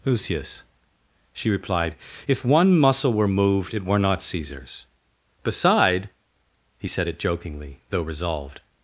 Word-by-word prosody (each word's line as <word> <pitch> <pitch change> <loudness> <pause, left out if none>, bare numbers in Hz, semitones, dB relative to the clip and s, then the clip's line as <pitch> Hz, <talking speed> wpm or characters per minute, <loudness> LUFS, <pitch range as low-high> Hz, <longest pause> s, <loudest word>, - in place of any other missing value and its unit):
"Lucius," 125 -5 -2 0.7
she - - -3
replied, 90 -4 -1 0.3
"if 135 -2 0
one 170 +8 +5
muscle 135 -3 +4
were 105 -1 +2
moved 100 -1 +1
it 105 -4 -4
were 100 +2 +2
not 95 -1 +1
Caesar's: 70 -6 -6 0.6
beside, 95 +2 +3 0.7
he - - -7
said 85 - -1
it 85 0 -6
jokingly, 75 -5 -6
though - - -1
resolved." 80 -3 -6
95 Hz, 130 wpm, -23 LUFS, 85-110 Hz, 0.7 s, one